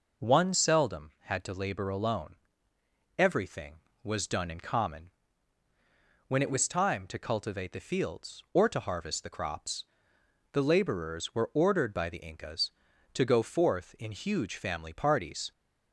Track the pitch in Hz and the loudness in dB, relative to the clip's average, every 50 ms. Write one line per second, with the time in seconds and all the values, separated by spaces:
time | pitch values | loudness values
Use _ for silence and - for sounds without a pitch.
0 | _ _ _ _ 110 110 131 160 180 185 180 - - - 160 160 147 110 - 78 | _ _ _ _ 2 6 6 6 6 4 2 2 4 4 6 4 4 2 -2 -8
1 | 76 78 _ _ _ - 101 92 _ - 95 92 98 98 95 - 98 95 98 98 | -10 -16 _ _ _ -4 -4 -4 _ -6 -6 -4 -4 -4 -2 -2 -2 -2 -2 0
2 | 104 113 113 92 76 - - _ _ _ _ _ _ _ _ _ _ _ _ _ | 0 0 -2 -2 -6 -10 -16 _ _ _ _ _ _ _ _ _ _ _ _ _
3 | _ _ _ - 180 190 - 131 92 - - - - 73 78 82 _ _ _ _ | _ _ _ 2 2 4 4 0 -4 -4 -10 -12 -12 -12 -18 -20 _ _ _ _
4 | _ 101 107 104 - - - 98 87 85 82 85 - - - 117 107 87 76 80 | _ -4 -2 -2 -2 -2 -2 -2 -2 -2 -6 -10 -6 -2 0 0 0 0 -4 -10
5 | 82 92 _ _ _ _ _ _ _ _ _ _ _ _ _ _ _ _ _ _ | -16 -20 _ _ _ _ _ _ _ _ _ _ _ _ _ _ _ _ _ _
6 | _ _ _ _ _ _ 131 135 139 - 135 123 - - - 175 190 196 143 104 | _ _ _ _ _ _ 2 2 2 2 2 0 0 0 2 2 2 2 0 -2
7 | 95 - - 104 - - 117 107 - 110 95 95 92 90 - 95 - - 175 190 | -4 -8 -10 -8 -2 0 -2 0 0 -4 -4 -4 -6 -6 -8 -10 -6 -4 -2 -2
8 | 151 87 85 - - - - - _ _ _ 160 208 208 - 135 - 107 90 85 | -2 -2 -4 -10 -14 -16 -18 -18 _ _ _ 4 4 6 2 -2 -2 -2 -4 -4
9 | - 80 - - - - - - 87 76 76 - _ - - - - _ _ _ | -4 -6 -8 -8 -8 -10 -6 -4 -4 -4 -4 -6 _ -8 -8 -8 -10 _ _ _
10 | _ _ _ _ _ _ _ _ _ _ - 147 135 143 165 190 208 156 110 87 | _ _ _ _ _ _ _ _ _ _ -2 0 2 4 4 4 4 0 -2 -4
11 | 80 80 82 85 - - _ 113 113 - _ 147 165 196 202 185 135 110 101 90 | -4 -6 -6 -8 -8 -4 _ -2 -2 2 _ 4 4 4 4 2 0 0 0 -2
12 | 85 87 90 82 - 82 78 - 76 76 80 - - - _ _ _ _ _ _ | -4 -4 -4 -10 -12 -14 -14 -12 -12 -12 -2 -2 -2 -2 _ _ _ _ _ _
13 | _ _ _ - 135 120 127 117 110 - - 170 175 147 101 90 - - - - | _ _ _ 0 4 6 6 4 4 0 0 2 4 4 2 0 -6 -12 -14 -12
14 | 117 107 104 - - 196 208 180 110 92 - - - 98 87 82 78 80 - - | -10 -10 -10 -8 -4 -2 -2 -2 -2 -2 -6 -6 -4 -4 -4 -4 -6 -12 -8 -2
15 | - 147 151 127 87 76 - - - - _ _ _ _ _ _ _ _ | 2 2 2 2 0 -6 -8 -10 -10 -10 _ _ _ _ _ _ _ _